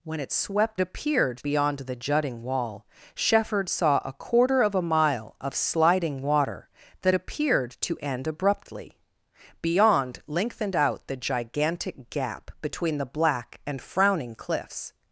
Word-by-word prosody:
When 160 -1 -6
it 140 - -6
swept 210 0 +1
appeared 185 - 0
beyond 145 0 +1
the 130 -1 -6
jutting 130 -1 -1
wall 120 -5 -3 0.3
Shefford 215 -4 +2
saw 150 -5 +3
a - - -6
quarter 250 - +3
of 210 -3 +3
a 190 - +3
mile 155 -9 +1
of 135 0 -5
sliding 165 -3 +3
water 145 0 0 0.3
that 185 0 +4
appeared 185 - 0
to 170 - -1
end 135 0 -4
abruptly. 190 +6 -2 0.6
Beyond 165 - +4
lengthened 195 +4 -2
out 145 - +1
the 135 - -4
gigantic 130 +2 -3
gap 130 -6 -5
between 155 0 -2
the 140 - -2
black 135 -3 -1
and 140 -3 -5
frowning 185 - +1
cliffs. - - -5
150 Hz, 140 wpm, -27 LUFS, 135-185 Hz, 0.6 s, that